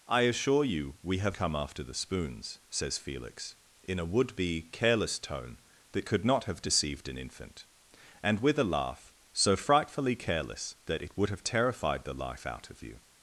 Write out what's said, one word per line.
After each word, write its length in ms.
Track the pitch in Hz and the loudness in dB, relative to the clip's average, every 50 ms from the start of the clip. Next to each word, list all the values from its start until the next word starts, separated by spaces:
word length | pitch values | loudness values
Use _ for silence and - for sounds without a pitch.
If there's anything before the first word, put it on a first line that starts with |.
| _ | _
"I 140 | - 117 123 | 2 4 6
assure 440 | 123 123 117 - - 139 139 147 147 | 6 6 4 2 2 4 4 4 4
you 320 | 131 90 76 71 67 71 - - | 2 0 0 -2 -4 -8 -8 -2
we 160 | 85 95 92 | 0 0 2
have 180 | 101 101 90 | 2 0 0
come 220 | - 95 85 78 | 0 -2 0 0
after 260 | 73 71 - - - | -2 -2 -4 -6 -10
the 120 | 71 60 - | -10 -8 -6
spoons," 680 | - - - 95 92 82 69 60 53 - - - - _ _ | -8 -4 -2 -2 -2 -2 -4 -6 -10 -12 -14 -14 -16 _ _
says 280 | - - 80 69 - - | -6 -4 -4 -2 -4 -6
Felix, 580 | - 73 69 64 60 50 - - - - - _ _ _ _ _ - | -6 -8 -8 -8 -8 -10 -12 -12 -14 -14 -14 _ _ _ _ _ -6
in 140 | - 92 90 | -4 -2 -2
a 60 | 85 | -2
would 320 | 85 92 120 131 120 - | 2 2 2 2 2 0
be 260 | - 92 87 82 80 | -2 0 0 0 -2
careless 560 | 80 - - - 113 117 117 110 90 78 - - | -4 -8 -4 2 4 4 4 4 2 0 -2 -8
tone 420 | - - 78 67 60 60 58 - - - - - _ _ | -6 -8 -8 -8 -8 -10 -14 -18 -20 -20 -20 -20 _ _
that 160 | - 98 - | -4 -4 -2
could 200 | - 113 95 92 | 0 0 2 4
not 200 | 120 135 123 - | 4 2 2 2
have 160 | - 87 - | -4 -6 -6
deceived 460 | - 95 - - - 73 71 67 - | -2 0 0 2 2 0 -4 -6 -8
an 100 | 67 65 | -10 -10
infant, 480 | 64 65 62 - - 62 - - - - _ _ _ _ _ - - - - - - | -8 -10 -12 -12 -14 -16 -16 -16 -20 -20 _ _ _ _ _ -20 -20 -20 -20 -16 -2
and 180 | - 101 107 101 | 0 0 2 4
with 200 | 117 147 147 147 | 4 2 4 4
a 60 | 127 | 2
laugh, 480 | 92 78 71 67 64 65 - - - - _ _ _ | 2 2 0 0 -2 -6 -10 -16 -20 -20 _ _ _
so 240 | - - - 101 98 | -2 2 4 4 4
frightfully 600 | 95 - - 143 147 160 - - - 139 127 123 | 4 6 6 6 6 6 2 -4 0 2 2 0
careless 600 | - - - 85 80 71 55 53 - - - - _ _ | 0 0 0 0 0 0 -4 -6 -10 -10 -12 -12 _ _
that 160 | - 80 78 | -4 -4 -4
it 160 | - 85 - | -4 -6 0
would 120 | - 101 92 | 0 0 0
have 140 | - - - | 0 -4 -4
terrified 600 | - - 113 120 127 117 - - 78 71 67 - | -2 0 2 2 0 0 0 0 0 0 0 -4
the 100 | 71 67 | -6 -6
life 320 | 65 65 64 62 - - | -4 -6 -6 -6 -8 -8
out 240 | 62 58 - - - | -8 -8 -8 -12 -16
of 120 | - - | -16 -14
you. 180 | 58 55 55 - _ _ _ _ | -14 -14 -14 -16 _ _ _ _